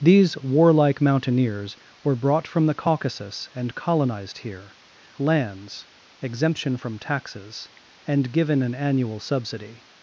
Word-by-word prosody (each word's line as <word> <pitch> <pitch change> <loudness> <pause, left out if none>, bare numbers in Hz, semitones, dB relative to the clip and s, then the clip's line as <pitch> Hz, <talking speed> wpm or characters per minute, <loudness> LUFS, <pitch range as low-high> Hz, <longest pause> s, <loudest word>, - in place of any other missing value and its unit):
These 180 +1 +7
warlike 150 +1 +5
mountaineers 125 -7 +1 0.3
were 140 -2 +1
brought 140 +6 +1
from 165 -3 +2
the 155 - +2
Caucasus 135 -11 -3
and 125 -1 -6
colonized 125 - -2
here, 100 -4 -13 0.4
lands, 110 -10 -2 0.3
exemption 135 +1 -1
from 120 -3 -9
taxes, 115 -7 -7 0.4
and 140 -4 0
given 155 -4 +2
an 125 -1 -2
annual 130 -6 -1
subsidy. 115 -4 -6
130 Hz, 120 wpm, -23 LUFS, 115-150 Hz, 0.4 s, These